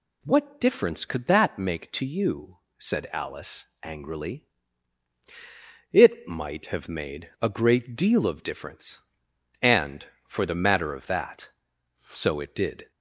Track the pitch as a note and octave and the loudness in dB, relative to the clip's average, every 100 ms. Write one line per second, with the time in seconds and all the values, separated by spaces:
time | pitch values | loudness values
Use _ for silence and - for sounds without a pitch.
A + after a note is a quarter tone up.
0 | _ _ C#3+ C#4+ D4 - B3 - F2+ D#2+ | _ _ 2 2 2 0 0 0 -4 -4
1 | - B2+ B2 G3+ G#3 - F#2+ E2 - - | -4 -4 4 4 4 0 -4 -4 -6 -6
2 | C3 E3 F#3+ D2 D#2 F#2 _ _ - D#2 | -6 -2 -2 -2 -10 -20 _ _ -4 -4
3 | - D#2 C#2+ C#2 - - - _ D#2+ D#2 | -4 -8 -6 -8 -6 -6 -10 _ -12 -12
4 | C#2+ D#2 D#2 C#3 _ _ _ _ _ _ | -8 -6 -6 -8 _ _ _ _ _ _
5 | _ _ _ - - - - - _ E3+ | _ _ _ -20 -20 -20 -20 -20 _ 8
6 | A#3 - - E2 D2 D#2 - E2+ - D#2+ | 8 8 -8 -6 -6 -8 -6 -6 -4 -8
7 | D2 C#2+ - _ A2+ G#2 A#2 B2 B2 A#2 | -8 -10 -14 _ -4 2 4 4 0 -2
8 | G3 A#3 G#2+ D2 E2 D#2 C2 - - - | 2 4 2 -2 -8 -10 -12 -8 -10 -10
9 | _ _ _ _ _ _ B2 G#2+ C#2+ C#2+ | _ _ _ _ _ _ 4 4 2 -10
10 | - _ _ - F#2 E2+ F#2+ F#2+ D#2 C#2 | -18 _ _ -4 -2 0 2 2 0 -6
11 | - F#2 C#2+ - - _ _ _ _ _ | -4 -4 -4 -12 -18 _ _ _ _ _
12 | - - - D2+ C#2+ - F2+ C2 - _ | -16 0 0 0 -6 -4 -4 -4 -20 _